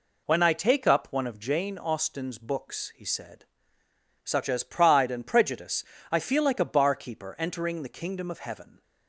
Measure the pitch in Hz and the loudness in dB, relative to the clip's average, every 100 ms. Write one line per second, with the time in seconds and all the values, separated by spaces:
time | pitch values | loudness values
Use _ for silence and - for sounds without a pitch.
0 | _ _ - 170 170 160 202 277 185 143 | _ _ 0 4 4 4 2 2 4 4
1 | - 135 127 104 107 151 202 190 165 156 | 2 -4 -4 -6 -2 -2 -2 -6 -4 -4
2 | - 139 131 113 113 135 - - - - | -4 -6 -8 -8 -4 -4 -4 -12 -12 -12
3 | 98 - 90 92 _ _ _ _ _ _ | -8 -8 -10 -20 _ _ _ _ _ _
4 | _ _ - 143 135 123 - - 170 143 | _ _ -4 -2 0 -4 -4 4 6 6
5 | 127 123 - 240 190 123 90 - - - | 4 -4 2 2 2 -4 -6 -8 -10 -20
6 | - 170 - 294 285 240 151 147 139 135 | -4 -4 0 0 2 0 2 4 4 2
7 | - 110 95 - 165 170 170 170 131 - | -6 -10 -12 -6 -6 -2 -4 -4 -8 -8
8 | 175 185 175 160 123 107 87 117 _ _ | -8 -6 -6 -8 -8 -10 -12 -20 _ _